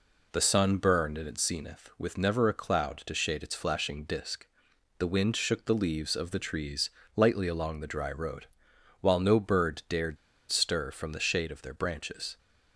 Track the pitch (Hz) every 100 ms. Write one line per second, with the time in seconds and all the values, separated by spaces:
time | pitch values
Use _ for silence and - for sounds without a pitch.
0 | _ _ _ 82 - 101 98 98 95 90
1 | 76 76 78 - - 82 73 - - -
2 | 87 - 98 113 110 - - 87 71 71
3 | - 85 - 76 - - 85 76 - 73
4 | 76 78 - - - _ _ _ _ _
5 | 87 98 101 113 - 117 - 113 92 78
6 | 76 - 85 95 - 80 73 71 - -
7 | - - 110 101 90 82 80 78 76 76
8 | 69 69 80 69 - _ _ _ _ _
9 | 95 90 95 110 98 95 82 78 _ 85
10 | 82 76 _ _ - - - 85 73 -
11 | 80 78 - 90 82 71 71 71 90 80
12 | - - - - _ _ _